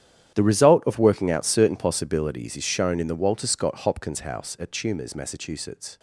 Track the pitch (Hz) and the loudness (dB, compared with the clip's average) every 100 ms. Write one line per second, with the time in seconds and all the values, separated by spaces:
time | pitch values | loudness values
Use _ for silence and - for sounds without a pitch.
0 | _ _ _ - 104 104 143 - - 117 | _ _ _ 2 2 6 6 6 2 4
1 | 110 98 92 80 - - 98 95 87 - | 4 4 0 0 0 4 4 4 -2 -2
2 | 73 80 76 60 57 71 - - 92 87 | -2 -2 -2 -6 -10 -8 -6 -2 0 0
3 | 82 82 98 110 120 - 76 - 107 - | -2 0 -2 -2 -4 -2 -4 -2 -4 -4
4 | - 73 76 57 - - 85 - 113 90 | -8 -8 -8 -10 -10 -12 -10 -6 -4 -4
5 | 62 - 67 - - 78 - - - - | -6 -10 -10 -10 -10 -10 -10 -12 -16 -16